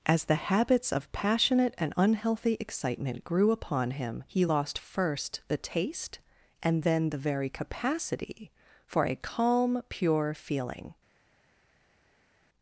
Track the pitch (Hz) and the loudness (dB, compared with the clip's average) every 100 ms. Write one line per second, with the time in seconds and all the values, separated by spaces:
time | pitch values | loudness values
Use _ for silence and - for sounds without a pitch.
0 | - 165 - 151 - 190 240 254 - 135 | 2 0 2 0 2 0 4 2 2 -4
1 | - - 202 226 - 254 254 - 156 - | -4 -4 0 2 4 4 2 0 -2 4
2 | 196 220 226 220 233 226 - - 127 - | 4 4 0 0 0 0 -4 -4 -4 -2
3 | 139 120 - 175 208 226 - 139 123 135 | -4 -6 -2 4 4 2 -2 -2 0 -2
4 | 120 120 127 190 175 151 143 - - - | -4 -6 -4 0 2 2 0 -8 -8 -2
5 | 180 143 - - _ 151 - 170 214 - | -2 -2 -6 -10 _ -4 -2 -2 -2 -6
6 | - - _ _ _ _ 165 165 160 160 | -12 -14 _ _ _ _ 2 2 4 2
7 | 160 147 147 139 135 - - - 247 330 | 2 0 -2 -2 -4 -4 -8 -4 -2 -2
8 | - - - - 220 _ _ - _ 165 | -4 -6 -6 -12 -18 _ _ -20 _ 0
9 | - 131 - - 233 240 247 247 - - | 0 -2 -6 0 2 4 2 -2 -6 -2
10 | 170 156 151 151 - 139 123 - - - | 2 2 0 -6 -4 -4 -4 -8 -14 -18
11 | _ _ _ _ _ _ _ _ _ _ | _ _ _ _ _ _ _ _ _ _
12 | _ _ _ _ _ _ | _ _ _ _ _ _